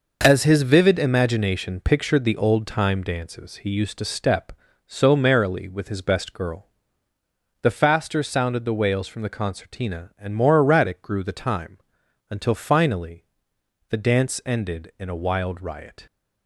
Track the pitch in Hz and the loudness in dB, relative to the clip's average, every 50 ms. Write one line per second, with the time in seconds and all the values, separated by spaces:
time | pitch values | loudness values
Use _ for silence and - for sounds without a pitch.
0 | _ _ _ _ - 139 143 131 - 151 156 147 139 123 139 170 180 196 190 - | _ _ _ _ 4 4 4 4 4 4 4 4 4 6 6 6 6 6 4 2
1 | 147 131 123 123 127 117 120 110 104 98 95 - - - 92 90 _ - 151 147 | 0 0 2 2 2 2 2 0 0 0 -2 -4 -4 -8 -8 -6 _ 0 0 0
2 | - - 151 143 123 117 104 - 98 110 110 110 110 - - 107 101 98 98 95 | 2 0 0 2 2 2 0 2 2 2 2 2 0 -4 -2 0 0 0 0 -2
3 | 92 92 85 85 82 - - - - - - - - 101 101 101 104 98 - - | -4 -6 -6 -6 -8 -12 -14 -18 -16 -18 -18 -10 -8 -4 -2 -2 -2 -4 -4 -10
4 | 107 - - - - 139 104 - _ - - _ _ _ _ _ _ _ - - | -10 -8 -8 -2 0 0 0 0 _ -12 -20 _ _ _ _ _ _ _ -2 2
5 | - 135 147 147 127 131 135 120 104 92 92 92 92 92 92 101 98 - 107 95 | 4 4 4 4 4 4 4 4 2 0 -2 -6 -10 -10 -10 -10 -8 -6 -8 -4
6 | - - 95 90 - - _ - 92 85 82 98 _ _ _ _ _ _ _ _ | 0 0 0 0 -2 -10 _ -8 -8 -8 -8 -10 _ _ _ _ _ _ _ _
7 | _ _ _ _ _ _ _ _ _ _ _ _ - 120 - - 156 147 156 160 | _ _ _ _ _ _ _ _ _ _ _ _ 0 0 2 4 2 2 2 2
8 | - - - 156 143 - - 135 127 127 123 120 117 120 113 107 107 101 98 95 | -2 -4 -4 -4 -4 -2 -2 -2 -2 0 -2 -4 -4 -4 -2 0 0 0 0 -2
9 | 92 - - 117 107 104 - - 107 101 95 - - _ - - 127 104 90 82 | -4 -8 -10 -8 -8 -8 -4 -4 -4 -4 -6 -8 -16 _ -10 -6 -6 -6 -6 -8
10 | 87 - _ _ 101 101 104 110 120 139 160 156 143 135 156 165 127 95 90 _ | -12 -16 _ _ -10 -6 -2 2 4 4 6 6 6 6 4 4 2 0 -4 _
11 | - - 104 98 92 101 95 - - 131 110 90 80 82 92 _ _ _ _ _ | -8 -6 -4 -4 -4 -6 -8 -6 -4 -4 -4 -4 -6 -12 -18 _ _ _ _ _
12 | _ _ _ _ _ _ 110 104 - - 113 - - - 147 156 170 147 107 87 | _ _ _ _ _ _ -10 -4 -2 -2 -2 -2 0 2 2 2 4 2 0 -4
13 | 85 85 82 85 _ _ _ _ _ _ _ _ _ _ _ _ _ _ - 110 | -6 -10 -14 -18 _ _ _ _ _ _ _ _ _ _ _ _ _ _ -6 -2
14 | 101 123 120 127 131 131 - - _ 135 123 117 107 90 82 85 80 - _ _ | 2 2 2 2 2 0 -4 -8 _ -4 -4 -4 -4 -6 -8 -8 -10 -16 _ _
15 | 98 92 90 82 85 90 92 95 92 92 87 82 92 85 76 73 - - _ - | -10 -8 -8 -4 -2 -2 0 0 -2 -4 -6 -8 -8 -10 -10 -10 -14 -18 _ -20
16 | - _ _ _ _ _ _ _ _ | -20 _ _ _ _ _ _ _ _